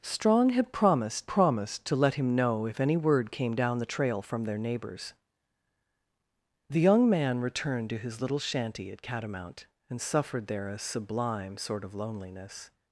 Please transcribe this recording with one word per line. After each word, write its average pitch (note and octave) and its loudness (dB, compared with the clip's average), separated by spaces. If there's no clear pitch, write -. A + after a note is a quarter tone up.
Strong A#3 4
had B3 0
promised C3+ 2
promised B2+ 2
to D3+ 0
let C3+ 4
him B2+ 0
know A#2 2
if A2+ -6
any C#3+ 2
word D3 2
came A#2+ -2
down B2 0
the A#2 -2
trail A#2+ -2
from A#2 -4
their G#2+ -2
neighbors. A#2 -6
The D#3 2
young G#3+ 8
man C#3+ 2
returned B2 -2
to A2+ -4
his A2+ -8
little C3 -2
shanty A2+ -4
at F#2+ -14
Catamount G#2 -8
and B2 -8
suffered C3 -2
there G2+ -4
a G2+ -8
sublime G#2+ -4
sort G#2 -6
of F#2+ -12
loneliness. G2 -10